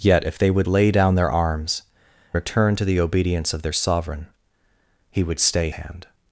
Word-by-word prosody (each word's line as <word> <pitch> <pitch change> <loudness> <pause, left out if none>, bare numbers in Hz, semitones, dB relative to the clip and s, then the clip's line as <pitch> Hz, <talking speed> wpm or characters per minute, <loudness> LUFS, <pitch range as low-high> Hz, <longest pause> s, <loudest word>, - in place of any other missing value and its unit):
Yet 95 -5 +4
if 80 0 -6
they 95 - +3
would 95 -1 +1
lay 100 +3 +3
down 95 -2 +4
their 90 -1 +2
arms, 80 +1 -2 0.5
return 105 +5 +1
to 105 - -2
the 95 -2 0
obedience 85 -1 0
of 80 - -7
their 80 -2 -5
sovereign, 85 -3 -2 0.9
he 95 - -1
would 85 -2 -5
stay 85 -2 +3
hand. 85 +2 -14
90 Hz, 180 wpm, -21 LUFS, 80-95 Hz, 0.9 s, Yet